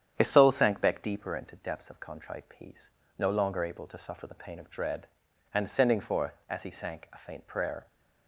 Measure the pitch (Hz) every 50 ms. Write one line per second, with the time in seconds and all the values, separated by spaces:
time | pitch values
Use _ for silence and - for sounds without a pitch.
0 | _ _ _ - 107 - - 147 139 135 123 - 127 107 101 - - 92 87 -
1 | - 110 101 101 - 95 85 69 - - - 95 - 92 87 - - - - _
2 | - - 78 78 - - - 80 - _ - _ 90 92 - - - - _ _
3 | _ _ _ - 98 98 101 104 101 98 92 92 85 85 87 - 87 - - -
4 | - - - - - - - _ - 98 85 85 78 _ - - 87 78 78 78
5 | 78 _ _ _ _ _ _ _ _ _ - 104 101 - - - 127 120 117 104
6 | - - 101 82 73 73 - _ _ - - - - 92 - - 101 87 82 80
7 | - _ - - - - 82 - - - - 101 90 80 76 - - _ _ _
8 | _ _ _ _ _